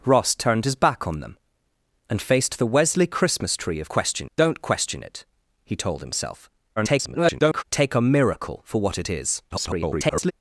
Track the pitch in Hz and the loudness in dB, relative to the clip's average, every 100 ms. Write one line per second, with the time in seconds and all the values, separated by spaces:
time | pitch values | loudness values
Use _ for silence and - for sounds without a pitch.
0 | - 127 - - 123 113 127 135 165 123 | 6 4 4 0 2 2 0 2 2 2
1 | - 78 58 - _ _ _ _ _ _ | -6 -6 -10 -16 _ _ _ _ _ _
2 | _ 110 - 131 - - 117 131 160 175 | _ -4 2 2 2 -2 2 4 2 2
3 | 175 - 180 - 95 - - 78 78 - | 0 2 0 0 -4 -4 -4 -6 -2 -2
4 | - - 67 - 160 - - 110 - 71 | -2 -6 -6 2 2 0 -2 -2 -2 -6
5 | - - - _ _ _ _ 107 98 76 | -12 -18 -20 _ _ _ _ -6 -4 -6
6 | 64 - 58 - - _ _ 110 107 143 | -6 -6 -6 -10 -20 _ _ -2 2 0
7 | - 127 170 - 151 - - - 139 127 | 0 0 0 4 2 2 -4 0 2 2
8 | 123 143 120 - - - - 113 98 87 | 4 4 2 0 -8 -10 -4 -2 -2 -2
9 | 87 80 67 - _ - - 92 80 76 | -4 -4 -4 -6 _ -8 -4 -2 -2 0
10 | 160 - 180 - | 0 0 -2 -4